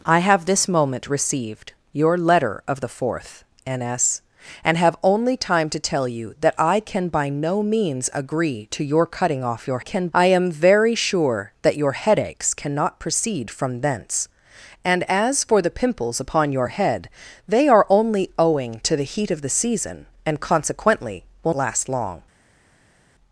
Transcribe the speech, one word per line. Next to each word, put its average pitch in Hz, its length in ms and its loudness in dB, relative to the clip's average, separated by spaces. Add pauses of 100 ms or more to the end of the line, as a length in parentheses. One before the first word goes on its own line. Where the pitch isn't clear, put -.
I 165 140 4
have 185 260 4
this 190 220 2
moment 143 400 0
received 127 640 -6 (200)
your 160 240 2
letter 165 500 2
of 135 120 -4
the 127 80 -6
fourth, - 560 -8 (240)
N 127 160 -6
S, 123 400 -2 (400)
and 160 120 2
have 170 280 4
only 233 340 2
time 165 320 0
to 156 100 -6
tell 135 280 -2
you 113 340 -8
that 160 160 2
I 170 220 2
can 185 300 -4
by 147 200 -2
no 160 320 -2
means 208 500 -2
agree 143 600 -4
to - 120 -6
your 156 220 2
cutting 160 380 -2
off 117 260 -6
your 127 120 -2
can. 180 360 -4
I 175 120 6
am 180 220 4
very 196 460 4
sure 127 560 0 (120)
that 131 140 2
your 143 160 0
headaches 147 600 0
cannot 147 460 -4
proceed 165 500 -4
from 123 300 -4
thence. 127 480 -4 (560)
And 180 240 2
as 220 340 0
for 208 180 4
the 170 100 0
pimples 123 500 -2
upon 151 320 0
your 127 160 0
head, 120 400 -2 (400)
they 240 180 4
are 220 220 6
only 208 500 2
owing 135 460 2
to 165 100 2
the 143 80 -2
heat 202 280 -4
of 156 100 -4
the 139 80 -6
season, 90 580 -4 (180)
and 151 140 -2
consequently 139 840 -2 (180)
will - 120 0
last 131 340 -2
long. 110 320 -6 (1120)